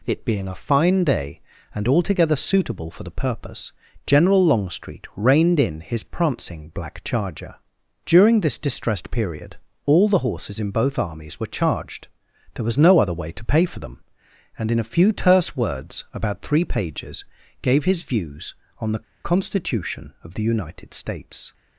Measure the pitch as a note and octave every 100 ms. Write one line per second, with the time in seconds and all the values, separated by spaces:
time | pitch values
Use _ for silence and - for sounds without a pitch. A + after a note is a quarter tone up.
0 | - A2 - G#2 F#2+ F#2 - C#3+ E3+ F#3+
1 | D#3+ F#2+ C#2 D2+ - - _ G#2+ G#2 D3+
2 | E3+ F#3 D#3 D3 - G3 F#3 F#2 E2 -
3 | - - C3 A2+ - - - _ _ -
4 | - C#3+ F3+ G3 F3+ A2+ F#2 - - D#2
5 | - - A2+ D3 E3+ E3 G#2+ D#2 - A#2
6 | - - E3 - - E2 D2+ - D#2+ -
7 | - A#2 G2 D#2 F#2 - _ _ _ _
8 | - E3+ G#3+ A3+ E3 - C#3+ - - G#2
9 | - A#2 G2 D#2 - - - _ - D#3+
10 | G#3 F#3 A#2+ E2+ - G2+ G#2 G#2+ C3 C3
11 | F2 D#2+ D#2 - G#2+ - E3 G2 D2+ -
12 | - _ _ _ - - A2+ A2 D#3+ F3+
13 | F#2+ E2+ D#2+ - - D3+ F3 - C2 B1
14 | _ _ _ _ _ - A2 A#2 A2 -
15 | G3 - F#3 F#3 E3+ C3 G2+ C2+ E2 -
16 | - G2+ G#2+ G2+ - D3+ F3 A2+ F2 -
17 | - D2+ - - _ _ B2 C#3 D3 F3+
18 | - A#2+ D#2+ D2 - - _ _ A2 G#2+
19 | _ _ - F3+ - G3 - A2+ - -
20 | - _ E2+ F#2 G#2+ A#2 D#2+ - - -
21 | - F2 - - - _ _